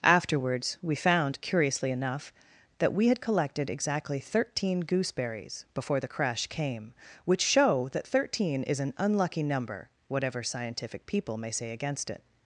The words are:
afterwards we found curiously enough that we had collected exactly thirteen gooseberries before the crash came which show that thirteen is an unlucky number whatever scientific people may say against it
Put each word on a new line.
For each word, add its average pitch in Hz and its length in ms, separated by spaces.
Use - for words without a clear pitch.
afterwards 127 760
we 160 140
found 165 460
curiously 143 500
enough 131 420
that - 140
we 214 160
had 247 120
collected 151 480
exactly 143 500
thirteen 190 600
gooseberries 131 840
before 139 240
the 131 80
crash 127 400
came 120 460
which 185 160
show 156 500
that - 160
thirteen 175 560
is 135 160
an 139 180
unlucky 196 460
number 123 460
whatever 131 340
scientific 117 640
people 123 320
may 113 140
say 113 200
against 139 380
it 87 140